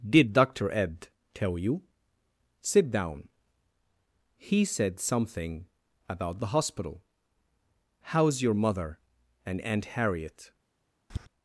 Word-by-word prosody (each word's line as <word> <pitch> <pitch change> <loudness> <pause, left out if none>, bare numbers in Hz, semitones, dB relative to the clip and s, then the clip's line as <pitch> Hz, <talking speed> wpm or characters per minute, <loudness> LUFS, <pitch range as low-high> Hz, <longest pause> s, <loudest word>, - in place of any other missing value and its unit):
"Did 115 -2 +8
Doctor 130 -5 +4
Ed 90 -6 -3 0.3
tell 90 -1 -2
you?" 125 - -2 0.8
"Sit 200 -9 +5
down. 85 -10 -4 1.1
He 205 +1 +2
said 100 - -1
something 90 -9 -2 0.4
about 90 0 -6
the 115 +1 -4
hospital. 155 0 -2 1.0
How's 155 -4 +2
your 115 -4 +3
mother 95 -7 -1 0.4
and 95 0 -5
Aunt 105 0 -2
Harriet?" 90 -8 -4
105 Hz, 100 wpm, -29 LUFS, 90-130 Hz, 1.1 s, Did